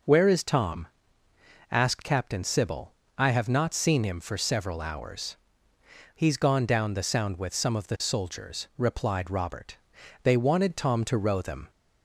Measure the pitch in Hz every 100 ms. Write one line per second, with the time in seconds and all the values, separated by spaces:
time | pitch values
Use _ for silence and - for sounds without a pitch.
0 | - 151 196 180 - 143 92 82 82 _
1 | _ _ _ _ - - _ 117 123 -
2 | - 135 - 101 90 - 117 71 - _
3 | _ - 135 120 117 131 160 - - 147
4 | 107 87 - 101 - 117 95 82 80 76
5 | 62 95 - - _ _ _ _ _ -
6 | - _ 160 139 143 135 120 117 107 98
7 | - 123 104 87 92 - 127 110 - 117
8 | - 117 92 - 98 - - - 120 -
9 | 113 95 85 95 87 69 - - _ -
10 | - - 131 123 127 175 190 - 143 117
11 | 113 117 101 95 87 71 76 _ _ _